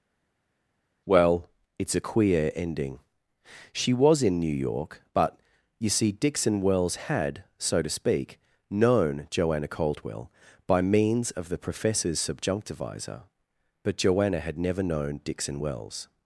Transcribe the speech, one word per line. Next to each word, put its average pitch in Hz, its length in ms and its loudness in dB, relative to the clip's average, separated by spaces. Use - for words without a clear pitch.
Well, 87 400 4
it's - 160 -4
a 90 60 2
queer 87 540 2
ending. 73 460 -6
She - 200 -2
was 139 300 6
in 90 180 2
New 80 140 0
York, 65 480 -4
but 82 260 0
you 110 120 -2
see, 107 220 0
Dixon 107 500 0
Wells 92 340 2
had, 78 480 -6
so 87 240 0
to 78 80 -4
speak, 78 500 -2
known 101 600 2
Joanna 78 380 0
Caldwell 65 640 -6
by 90 140 4
means 107 520 2
of 85 180 -10
the 87 80 -4
professor's 92 600 -2
subjunctivisor, 67 1000 -6
but 101 140 -2
Joanna 98 420 2
had 78 180 -8
never 90 240 -2
known 73 420 -2
Dixon 73 360 -6
Wells. 62 500 -8